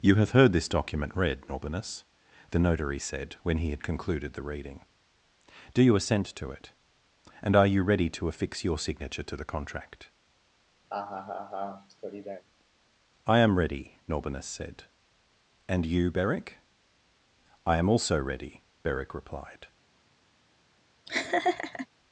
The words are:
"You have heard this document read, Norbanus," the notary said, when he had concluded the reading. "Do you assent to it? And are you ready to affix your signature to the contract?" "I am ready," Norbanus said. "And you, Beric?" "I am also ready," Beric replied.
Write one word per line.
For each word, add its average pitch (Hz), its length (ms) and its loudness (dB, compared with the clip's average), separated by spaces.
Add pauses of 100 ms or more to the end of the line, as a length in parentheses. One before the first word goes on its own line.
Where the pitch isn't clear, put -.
"You 98 120 8
have 104 160 4
heard 127 200 8
this 85 160 2
document 73 480 -2
read, 73 320 0
Norbanus," 73 580 -8 (440)
the - 80 0
notary 78 400 2
said, 69 460 -8
when 82 160 2
he 80 100 -2
had 73 140 -6
concluded 78 500 -4
the - 80 -10
reading. 71 420 -10 (920)
"Do 123 80 6
you 123 120 8
assent 101 300 2 (120)
to 67 120 -8
it? - 240 -16 (680)
And 101 120 2
are 101 120 8
you 98 160 4
ready 90 280 2
to - 160 -4
affix - 360 -6
your 80 160 0
signature 73 420 -8
to - 140 -10
the 73 100 -10
contract?" - 640 -10 (3250)
"I 113 140 6
am 107 180 6
ready," 73 500 -2
Norbanus 71 400 -4
said. - 380 -12 (840)
"And 90 200 0
you, 87 240 2
Beric?" 98 480 -2 (1080)
"I 82 140 2
am 87 100 2
also 104 300 2
ready," 67 440 -8 (200)
Beric 67 320 -4
replied. - 540 -14 (2500)